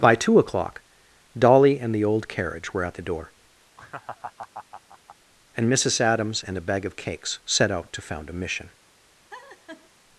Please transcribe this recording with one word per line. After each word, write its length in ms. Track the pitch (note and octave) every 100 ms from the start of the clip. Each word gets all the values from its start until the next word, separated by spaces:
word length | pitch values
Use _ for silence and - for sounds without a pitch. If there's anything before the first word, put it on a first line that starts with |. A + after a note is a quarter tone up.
By 140 | B2
two 240 | A2+ - A3
o'clock 420 | - F#2+ F2 - _ _ _ _ _ A#2
Dolly 400 | A#2+ C3+ C#3 C#3
and 160 | A#2
the 120 | G#2+ G#2
old 200 | A2 A2
carriage 460 | - F2 E2 -
were 140 | G2 F2
at 100 |
the 80 | -
door, 320 | F2+ D#2+ D#2+ _ _ _ _ - - C#3 - - A#2+ _ B2 G#2+ - F#2+ _ - - - _ _ _ -
and 100 | A2+
Missus 320 | C3 C3 -
Adams 440 | A2+ A2+ G#2+ A2
and 160 | - F#2
a 80 | E2+
bag 180 | G2
of 100 | F#2+
cakes 440 | - - E2 - - -
set 240 | - G#2+
out 200 | F#2 E2
to 100 | -
found 260 | - D#2 D#2
a 40 |
mission. 380 | F2 F2+ - - _ _ _ _ _ _ B4 C5+ A4 - D#4+ _ _ _